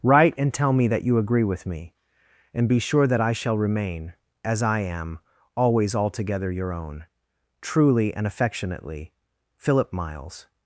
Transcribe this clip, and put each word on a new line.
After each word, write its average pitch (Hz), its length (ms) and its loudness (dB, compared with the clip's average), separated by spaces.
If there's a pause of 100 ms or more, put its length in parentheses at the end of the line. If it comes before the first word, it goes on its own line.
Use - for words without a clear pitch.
Write 143 320 6
and 139 160 0
tell 139 220 0
me 127 140 4
that 107 160 0
you 120 160 2
agree 113 240 2
with 95 240 -2
me, 85 260 -8 (600)
and 117 120 2
be 120 120 4
sure 143 260 2
that 123 160 2
I 113 120 2
shall 113 260 -2
remain, 98 560 -2 (280)
as 113 200 -2
I 110 160 2
am, 85 400 -6 (360)
always 117 380 2
altogether 101 580 -2
your 92 220 -4
own," 78 320 -10 (560)
Truly 123 500 2
and 107 140 -4
affectionately," 90 880 -4 (440)
PHILIP 135 360 0
MILES." 78 540 -8 (180)